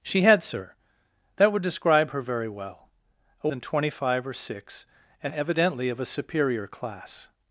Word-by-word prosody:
"She 190 Hz, -, +1 dB
had, 215 Hz, +1 st, +8 dB
sir. -, -, -6 dB, 0.6 s
That 205 Hz, +2 st, +7 dB
would 205 Hz, -2 st, -1 dB
describe 155 Hz, -3 st, +4 dB
her 140 Hz, -, -4 dB
very 120 Hz, -3 st, -4 dB
well. 100 Hz, -3 st, -12 dB, 0.5 s
A 150 Hz, -, +1 dB
than 145 Hz, -4 st, -2 dB
twenty 150 Hz, +5 st, -1 dB
five 125 Hz, -3 st, -1 dB
or 135 Hz, -, -7 dB
six, 100 Hz, -4 st, -5 dB, 0.4 s
and 140 Hz, -, -5 dB
evidently 155 Hz, -4 st, 0 dB
of 125 Hz, -, -6 dB
a 130 Hz, -, -3 dB
superior 135 Hz, -, -1 dB
class." -, -, -10 dB
140 Hz, 170 wpm, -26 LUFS, 125-165 Hz, 0.6 s, had